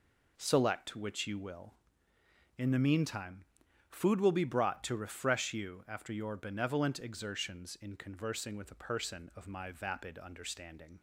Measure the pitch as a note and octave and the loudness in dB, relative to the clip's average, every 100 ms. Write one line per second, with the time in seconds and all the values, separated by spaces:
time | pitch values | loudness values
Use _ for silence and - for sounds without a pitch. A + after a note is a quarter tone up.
0 | _ _ _ _ - C#3+ A#2+ F#2 - A2 | _ _ _ _ 4 6 6 2 -4 -6
1 | G#2 - - G2+ G2 F2 G2+ _ _ _ | -4 -4 -4 -2 -4 -10 -14 _ _ _
2 | _ _ _ _ _ - B2+ B2+ C3+ D#3 | _ _ _ _ _ 0 4 6 6 6
3 | D#3 A2 F#2 F#2+ - _ _ _ _ - | 4 -2 -8 -12 -18 _ _ _ _ 2
4 | F#3 G#3 G3 F3 D3+ B2+ G#2+ - - A#2 | 4 8 6 6 4 4 2 0 -4 -4
5 | G#2 - C3 B2 - A2+ F#2+ F2+ - G#2+ | -4 0 2 2 2 -4 -6 -10 -10 -10
6 | - G#2+ G#2+ G#2 G#2 G2 B2 D3 C#3+ C3 | -6 -4 -4 -4 -6 -2 0 2 2 0
7 | A#2+ G#2+ G#2+ G2 - F2+ F2 - G#2 G2 | -8 -6 -6 -4 -6 -8 -12 -10 -10 -10
8 | G2 F#2+ A2 A2+ A#2 G#2 G2 - - A#2 | -10 -4 -4 -2 -4 -6 -10 -14 -2 -2
9 | - F2+ E2+ - G2+ F#2+ F#2 F2 G2 F2+ | -2 -8 -12 -14 -10 -8 -8 -6 -4 -4
10 | F#2 E2+ F2+ F2 E2+ - E2+ D#2+ D#2+ F2 | -6 -10 -14 -10 -10 -10 -12 -14 -16 -18